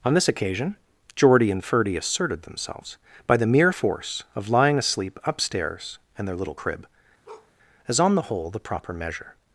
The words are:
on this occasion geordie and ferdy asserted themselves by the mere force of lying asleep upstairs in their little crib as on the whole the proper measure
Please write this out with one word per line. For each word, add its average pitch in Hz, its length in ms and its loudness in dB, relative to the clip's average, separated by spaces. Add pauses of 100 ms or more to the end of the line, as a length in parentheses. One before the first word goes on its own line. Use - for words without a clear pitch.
on 127 100 2
this 175 140 4
occasion 110 480 -2 (400)
geordie 127 360 8
and 95 120 -2
ferdy 104 340 0
asserted 92 460 -4
themselves - 540 -12 (300)
by 120 100 4
the 113 80 2
mere 143 260 6
force - 540 -2 (120)
of 104 140 -8
lying 135 300 4
asleep 95 460 -4
upstairs - 720 -6 (180)
in 104 80 -6
their 92 120 -4
little 82 180 -6
crib 82 340 -8 (1000)
as 123 100 0
on 196 160 4
the 175 80 0
whole 87 280 -6
the 104 80 -8
proper - 340 -8
measure 82 420 -8 (200)